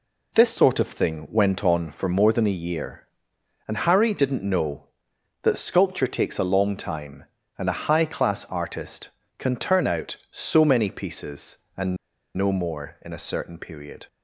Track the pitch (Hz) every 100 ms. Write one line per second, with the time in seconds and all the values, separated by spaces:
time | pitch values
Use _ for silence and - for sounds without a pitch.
0 | _ _ _ - 233 - 139 - 110 -
1 | 87 80 76 107 98 95 98 85 82 -
2 | 92 92 107 113 107 92 85 82 67 -
3 | _ _ _ _ _ _ - 110 - 190
4 | 226 190 135 135 101 92 78 71 _ _
5 | _ _ _ _ 110 104 - 175 190 -
6 | 127 - 101 - 92 95 101 98 - 78
7 | 73 69 - _ _ - 92 87 - 156
8 | 160 - 117 101 - 90 85 - 76 -
9 | - _ _ _ 127 127 - 185 120 85
10 | 73 - _ - - 160 156 123 104 -
11 | 90 - 78 71 - - _ - 92 92
12 | _ _ _ 92 98 95 87 76 73 -
13 | 85 82 - 85 78 85 - 78 73 71
14 | - _